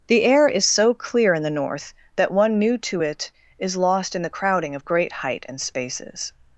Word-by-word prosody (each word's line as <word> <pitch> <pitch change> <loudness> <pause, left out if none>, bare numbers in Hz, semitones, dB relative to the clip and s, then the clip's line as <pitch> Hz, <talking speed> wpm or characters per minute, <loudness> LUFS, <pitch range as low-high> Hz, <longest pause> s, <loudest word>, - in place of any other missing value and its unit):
The 230 -1 +5
air 285 +4 +6
is 195 -8 +2
so 225 +4 +5
clear 225 -6 +2
in 155 - -3
the 150 - -2
North 140 0 -5 0.2
that 185 - +1
one 210 +3 +3
new 225 +4 +2
to 185 -6 -3
it 150 -1 -4 0.3
is 190 0 -3
lost 185 +1 0
in 180 - -4
the 165 - -4
crowding 180 -6 -1
of 140 - -11
great 175 0 0
height - - -6
and 135 +1 -10
spaces. 125 0 -6
185 Hz, 210 wpm, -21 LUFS, 155-215 Hz, 0.3 s, air